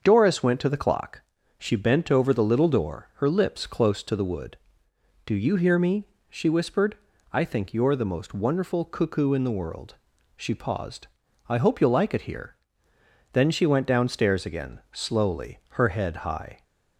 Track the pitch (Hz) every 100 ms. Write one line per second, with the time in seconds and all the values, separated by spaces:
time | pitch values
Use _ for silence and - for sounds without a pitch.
0 | - 226 208 - 127 127 139 143 - 69
1 | - - _ _ _ _ - 110 113 143
2 | 170 135 131 117 107 120 165 127 76 69
3 | - - 143 185 - - - - 110 101
4 | - 101 92 82 62 - _ _ _ _
5 | _ _ - 104 120 196 180 175 175 202
6 | 202 _ _ - 160 165 170 - 208 -
7 | _ _ _ 120 160 123 92 110 127 139
8 | 104 82 - 104 113 175 180 175 165 -
9 | 160 - 143 135 127 101 82 - - -
10 | _ _ _ _ - 113 - 104 - -
11 | - _ _ _ - 120 180 262 135 127
12 | 208 - - - - _ _ _ _ _
13 | _ _ _ 127 147 - 165 139 131 123
14 | 127 - 107 95 92 82 67 55 _ -
15 | - 110 101 80 57 - _ - 120 107
16 | 92 82 82 78 - - _ _ _